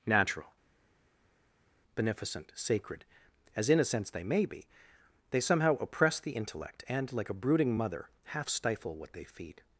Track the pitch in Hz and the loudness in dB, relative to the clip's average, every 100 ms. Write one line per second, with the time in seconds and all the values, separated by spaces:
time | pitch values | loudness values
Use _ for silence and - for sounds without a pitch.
0 | - 107 95 - - _ _ _ _ _ | 6 6 6 0 -12 _ _ _ _ _
1 | _ _ _ _ _ _ _ _ _ - | _ _ _ _ _ _ _ _ _ -2
2 | 110 107 - - - - - 107 - 80 | 0 -2 -6 -8 -12 -12 0 0 0 -12
3 | - - _ _ _ - 113 160 135 117 | -14 -20 _ _ _ -2 4 4 4 0
4 | 98 85 92 185 208 78 - - - - | -2 -6 -2 0 0 -4 -16 -20 -20 -20
5 | _ _ _ 131 - 170 160 143 - - | _ _ _ -2 2 4 4 2 -2 2
6 | 160 - 156 123 107 78 73 - - 131 | 2 4 -6 -6 -6 -8 -10 -12 -6 -4
7 | 131 123 101 98 110 160 135 113 110 82 | -2 -4 -4 -4 2 4 4 2 0 -4
8 | - _ - 151 147 - 120 107 - 78 | -12 _ -10 -8 -4 -2 -2 -2 -6 -8
9 | 76 - - - 85 - _ | -12 -14 -16 -14 -14 -14 _